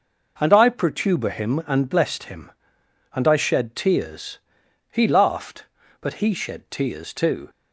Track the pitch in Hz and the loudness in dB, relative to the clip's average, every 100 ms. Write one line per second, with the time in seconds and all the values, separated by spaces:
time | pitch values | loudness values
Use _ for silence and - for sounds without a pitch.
0 | _ _ _ - 156 202 240 240 170 - | _ _ _ -2 4 6 6 4 -2 0
1 | 202 170 113 - 107 143 160 135 131 180 | 0 0 -2 -4 -2 -4 0 0 2 0
2 | 143 - - 90 78 _ _ _ _ _ | 0 -4 -12 -14 -14 _ _ _ _ _
3 | _ 131 135 151 - 143 117 - 190 165 | _ 0 2 2 0 -2 -2 -2 0 0
4 | 78 78 - - _ _ _ _ _ - | -2 -10 -16 -16 _ _ _ _ _ 0
5 | 220 160 185 87 - - - _ _ _ | 4 4 4 0 -10 -20 -20 _ _ _
6 | 143 - 220 190 - 85 _ - 135 80 | -8 -2 -2 -2 -8 -10 _ -4 -4 -4
7 | 78 - 165 92 73 _ _ | -12 -2 0 0 -8 _ _